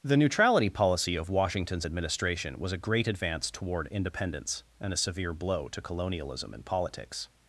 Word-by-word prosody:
The 140 -1 +5
neutrality 150 - +7
policy 90 -1 +3
of 80 +1 -4
Washington's 95 -2 0
administration 85 +1 -1
was 95 - -4
a 95 - -2
great 110 +5 +1
advance 90 -7 -1
toward 90 -5 -4
independence 95 -5 -3 0.2
and 100 -2 -4
a - - -7
severe 95 -3 0
blow 90 +4 -2
to - - -8
colonialism 85 -7 -5
in - - -14
politics. 90 -1 -4
90 Hz, 160 wpm, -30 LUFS, 85-100 Hz, 0.2 s, neutrality